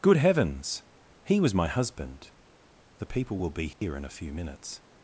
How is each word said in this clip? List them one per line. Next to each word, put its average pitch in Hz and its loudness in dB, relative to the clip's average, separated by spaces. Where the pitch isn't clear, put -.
"Good 190 8
Heavens!" 131 2
"He 208 2
was 143 4
my 87 4
husband. 71 -6
The - -8
people 123 -4
will 90 -2
be 80 -4
here 76 -6
in 71 -8
a - -14
few 78 -10
minutes. 76 -10